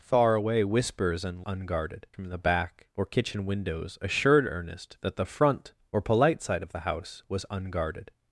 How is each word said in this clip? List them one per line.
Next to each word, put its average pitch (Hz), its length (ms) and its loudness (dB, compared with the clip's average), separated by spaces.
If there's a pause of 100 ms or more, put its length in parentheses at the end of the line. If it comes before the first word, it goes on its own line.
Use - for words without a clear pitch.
Far 117 340 4
away 110 300 2
whispers 98 580 0
and 87 240 -8
unguarded 90 640 -4
from 92 180 -10
the 90 100 -8
back 87 580 0
or 101 100 0
kitchen 104 400 -2
windows 87 540 -4
assured 139 460 4
Ernest 87 540 -8
that 95 140 -4
the 98 120 -2
front - 480 2 (180)
or - 80 2
polite 123 420 2
side 90 200 -2
of 87 100 -12
the 85 80 -8
house - 500 -6
was 95 220 -4
unguarded. 92 600 -6 (200)